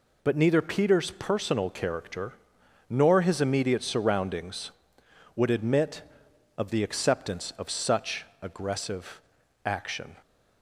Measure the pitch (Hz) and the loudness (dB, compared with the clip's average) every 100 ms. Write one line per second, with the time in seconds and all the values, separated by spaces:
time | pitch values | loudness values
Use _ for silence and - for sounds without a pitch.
0 | _ _ 143 143 165 160 156 - 202 185 | _ _ -2 4 4 4 2 -2 4 4
1 | - - - 208 - 131 92 - 92 85 | 2 -8 -4 -4 0 -2 -2 -4 -4 -4
2 | - 92 104 - _ _ _ _ _ 123 | -8 -10 -10 -12 _ _ _ _ _ 4
3 | 151 185 175 147 135 135 127 120 - 120 | 6 6 4 2 2 2 2 0 0 0
4 | 107 101 95 87 87 - - _ _ _ | 2 2 -2 -6 -8 -12 -14 _ _ _
5 | _ _ - - 120 117 110 139 151 - | _ _ -12 -2 2 2 2 2 0 -6
6 | - - _ _ _ - 104 110 101 - | -18 -20 _ _ _ -8 -2 0 -2 0
7 | - 131 - 90 - - 95 - - 110 | 2 2 -2 -8 -10 -10 -10 -6 0 0
8 | - - - _ 95 - 98 98 - 95 | 0 -10 -12 _ -14 -8 -6 -4 -6 -8
9 | - - _ _ _ _ 104 98 - - | -10 -20 _ _ _ _ -6 -6 -6 -10
10 | 95 90 _ _ _ _ | -12 -18 _ _ _ _